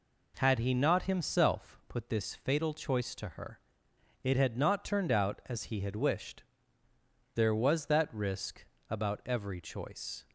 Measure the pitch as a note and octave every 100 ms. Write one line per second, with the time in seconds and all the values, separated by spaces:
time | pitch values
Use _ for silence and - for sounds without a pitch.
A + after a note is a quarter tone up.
0 | _ _ _ - C3 B2+ A#2+ B2+ D3 F3+
1 | - F#3 - - C#3 F2+ - - _ A#2+
2 | - A2 - - - C#3+ D#3+ D3 - B2+
3 | B2 - G2 - - - _ _ _ _
4 | _ _ C3 B2+ C3 A#2 D3+ G3 - G3+
5 | F3 A2 G2 - - A#2+ - G#2+ G2+ G2
6 | C#3 F#2+ - - _ _ _ _ _ _
7 | _ _ _ - A2 A2 B2+ D#3+ - D3+
8 | D#3 G#2+ G2+ F#2+ - - - _ _ G#2+
9 | G#2 G#2 - A#2+ G2+ F2+ - G#2 - -
10 | - - _